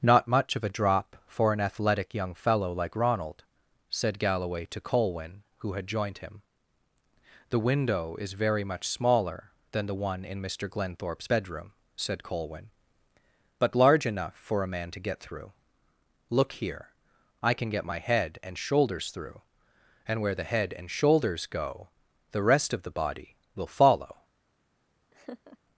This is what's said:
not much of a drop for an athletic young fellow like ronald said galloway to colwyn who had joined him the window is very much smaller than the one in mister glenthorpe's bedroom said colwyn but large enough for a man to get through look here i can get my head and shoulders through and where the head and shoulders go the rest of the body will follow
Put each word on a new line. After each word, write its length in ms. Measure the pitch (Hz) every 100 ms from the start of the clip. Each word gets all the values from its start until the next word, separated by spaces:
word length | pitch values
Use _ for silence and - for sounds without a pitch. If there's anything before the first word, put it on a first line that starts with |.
not 240 | 120 120 -
much 280 | 127 -
of 80 | -
a 60 | 107
drop 460 | 101 101 95 - - _
for 260 | - 110
an 60 | 104
athletic 560 | 101 - 104 104 95
young 180 | 110 92
fellow 400 | 85 - 110 92
like 220 | 90 85
ronald 480 | 110 120 113 78 - _ _ _ _ _
said 260 | - 113 101
galloway 480 | 104 92 90 87
to 160 | 85 95
colwyn 640 | - 123 107 82 80 98 _ _
who 140 | 107
had 120 | 95
joined 320 | 95 110 104 98
him 220 | 85 101 _ _ _ _ _ _ _ _ _ - _
the 80 | 120
window 560 | 113 143 127 95 82
is 180 | - 101
very 300 | 95 107 107
much 240 | 98 90 -
smaller 640 | - 120 120 92 82 - _ _
than 120 | 110
the 80 | 101
one 320 | 98 98 92
in 160 | 92 98
mister 260 | 95 - 101
glenthorpe's 600 | 107 92 87 90 82
bedroom 480 | - 117 95 78 92 _ _ -
said 260 | - 92
colwyn 480 | - 87 78 78 104 _ _ _ _ _ _ _ _ _
but 160 | 120
large 320 | 123 131 156 127
enough 300 | 101 82 -
for 260 | - 107
a 100 | 92
man 200 | 90 85
to 80 | 95
get 180 | 98 -
through 340 | - 76 98 _ _ _ _ _ _ _ _
look 220 | 120 -
here 380 | - 95 69 - _ _ _ _ _
i 100 | 113
can 160 | 123 117
get 160 | 104
my 140 | 85 85
head 400 | 120 117 82 -
and 160 | 92 90
shoulders 540 | - 143 131 85 -
through 320 | 92 73 - _ _ _ _ _ _ -
and 140 | 113
where 140 | 104
the 100 | 95
head 280 | 85 117 95
and 140 | - 90
shoulders 580 | - 147 156 123 82 -
go 420 | 87 71 - - _ _ _ _
the 140 | 104
rest 280 | 104 143 -
of 120 | 101
the 80 | 92
body 440 | 82 76 71 - _ _ -
will 100 | -
follow 520 | - 139 95 67 - _ _ _ _ _ _ _ _ _ _ - 247 - 277 _